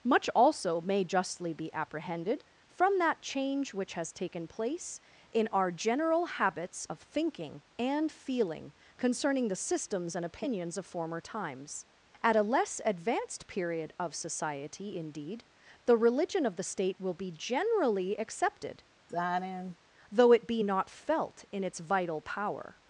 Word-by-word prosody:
Much 300 +11 +5
also 180 - +5
may 195 +2 +2
justly 180 -1 -1
be 160 +1 -8
apprehended, 170 - -4 0.2
from 380 +2 +4
that 325 -5 +3
change 275 0 -2
which 195 -1 -5
has 165 -2 -5
taken 175 -3 -7
place 235 - -5 0.3
in 225 -1 +3
our 190 -2 +3
general 310 - +2
habits 190 - -1
of 155 - -9
thinking 170 - -4 0.2
and 290 +6 +1
feeling, 230 - -3 0.2
concerning 250 0 +2
the 185 - -1
systems 190 - -2
and 175 -1 -3
opinions 175 - -4
of 195 - -6
former 165 -1 -5
times. 155 - -8 0.4
At 225 -1 +6
a 215 - +7
less 285 - +1
advanced 230 - -1
period 170 -5 -4
of 170 -4 -4
society, 165 +4 -5
indeed, 160 +7 -9 0.4
the 240 -2 +8
Religion 270 - +4
of 205 - -2
the 190 - -3
state 190 +1 -2
will 185 -1 -2
be 185 +1 -8
generally 230 - +1
accepted, 365 - -3 1.3
though 240 +3 +9
it 235 - +8
be 230 -2 +1
not 195 -2 +1
felt 310 +1 -2
in 200 -1 -3
its 180 -2 -4
vital 170 -2 0
power. 205 +5 -5
195 Hz, 145 wpm, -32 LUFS, 170-255 Hz, 1.3 s, though